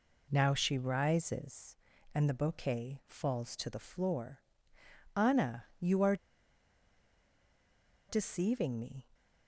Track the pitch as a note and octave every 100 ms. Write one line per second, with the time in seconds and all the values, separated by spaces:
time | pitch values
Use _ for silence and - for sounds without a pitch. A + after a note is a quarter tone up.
0 | _ _ - C#3 C#3 C#3 - C3+ B2+ C3
1 | D3 E3 - - - - - - _ _
2 | - D3+ D3 B2+ D3+ - - A#2+ B2 C#3
3 | _ - C#3+ B2 A#2 - - - - -
4 | F#3 D3 A2+ C3 _ _ _ - - -
5 | - - A3+ C#4 C3 A2+ - - F3 F#3+
6 | G3 G3 _ _ _ _ _ _ _ _
7 | _ _ _ _ _ _ _ _ _ _
8 | _ A3 - - F#3+ B3 D#3 A#2 A#2 C3+
9 | - - _ _